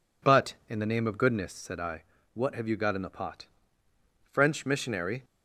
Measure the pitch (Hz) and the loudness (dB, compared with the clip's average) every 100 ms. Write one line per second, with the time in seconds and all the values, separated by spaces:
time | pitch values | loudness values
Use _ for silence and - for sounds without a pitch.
0 | _ _ 127 135 - - _ 110 107 113 | _ _ 6 6 4 -14 _ -4 -2 0
1 | 113 98 127 113 87 - - 85 87 80 | -2 2 2 2 -4 -12 -10 -6 -6 -8
2 | _ _ _ 107 135 127 110 104 107 98 | _ _ _ -4 -4 -2 -4 0 0 -2
3 | 90 - 90 - - _ _ _ _ _ | -6 -8 -10 -10 -20 _ _ _ _ _
4 | _ _ _ - 143 151 131 139 - 98 | _ _ _ 4 4 4 -4 -4 -2 -4
5 | 87 127 _ _ | -4 -6 _ _